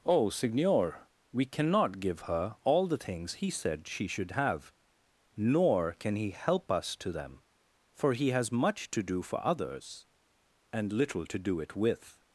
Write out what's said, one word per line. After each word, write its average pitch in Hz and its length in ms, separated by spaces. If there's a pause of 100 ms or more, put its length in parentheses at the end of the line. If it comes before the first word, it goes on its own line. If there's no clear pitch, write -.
Oh, 151 240
Signor, 120 760 (240)
we 127 140
cannot 151 540
give 92 220
her 90 420
all 170 240
the 160 100
things 85 400
he 196 140
said 78 380
she - 200
should 90 240
have, 113 400 (640)
nor 107 580
can 104 220
he 104 160
help - 400
us 85 260
to - 140
them, 71 320 (540)
for 139 180
he 131 160
has 123 240
much 160 380
to 110 120
do 90 200
for - 220
others, 85 600 (680)
and 104 200
little 104 320
to 98 140
do 90 200
it - 160
with." - 440 (140)